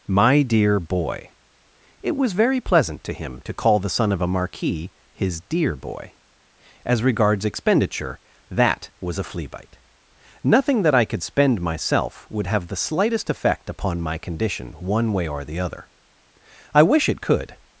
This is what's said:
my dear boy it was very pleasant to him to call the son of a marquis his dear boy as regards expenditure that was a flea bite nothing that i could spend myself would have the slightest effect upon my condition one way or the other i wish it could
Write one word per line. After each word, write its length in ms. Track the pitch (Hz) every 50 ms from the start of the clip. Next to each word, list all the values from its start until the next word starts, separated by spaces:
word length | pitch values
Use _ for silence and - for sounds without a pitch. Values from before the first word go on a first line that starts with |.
| _
my 340 | - 95 98 107 123 139 147
dear 380 | 143 117 113 110 104 104 104 98
boy 500 | 85 - 92 90 82 64 53 50 - - _ _ _ _ _ _ _ _ _ _ _ _ _ _
it 160 | - - -
was 160 | 269 269 226 180
very 260 | 185 220 254 269 254
pleasant 440 | - - 185 160 120 82 76 69 -
to 100 | - 78
him 260 | - 82 67 64 65
to 120 | - - 95
call 240 | - - 120 107
the 160 | 104 90 95 -
son 180 | - 117 104
of 80 | 98 82
a 60 | 87
marquis 680 | 90 92 92 90 90 - - 180 143 92 78 82 92 _ _ _ _ _
his 280 | - 98 92 85 80
dear 340 | - _ 156 175 160 107 76
boy 380 | 65 - 64 50 50 50 - _ _ _ _ _ _ _ _ _ _ _ - - _ _
as 200 | - 123 113 113
regards 420 | 131 117 - 110 104 107 98 104
expenditure 720 | 107 - - _ 214 202 151 98 82 - - 73 65 64 - _ _ _ _ _ _
that 400 | 90 98 123 110 - - - - _ _
was 200 | 92 87 85 98
a 40 | 95
flea 220 | - - 87 76
bite 320 | 65 - - - _ - _ _ _ _ _ _ _ _ _ _ - - - -
nothing 380 | 127 185 262 269 - 269 226
that 140 | 180 156 135
i 100 | 123 113
could 160 | - - 92
spend 400 | - - _ - 143 139 123 95
myself 640 | 87 85 82 80 - - 151 117 65 58 - - - _
would 160 | 107 107 98
have 180 | 90 110 101 87
the 160 | 85 95 -
slightest 480 | - - 156 160 202 233 226 220 - -
effect 400 | 143 - - 113 80 - _ -
upon 320 | - - - 98 85 87
my 160 | 85 80 80
condition 560 | 80 - - 85 78 110 104 - - 67 60 -
one 400 | 73 87 92 104 113 117 113 104
way 140 | 95 85
or 180 | 78 73 71 71
the 140 | 64 78 87
other 280 | 92 82 - - - _ _ _ _ _ _ _ _ _ _ _ _ _ - - - - -
i 80 | 151
wish 260 | 156 190 269 311 -
it 140 | - 95 -
could 360 | - - 143 76 - - - - _ _ _ _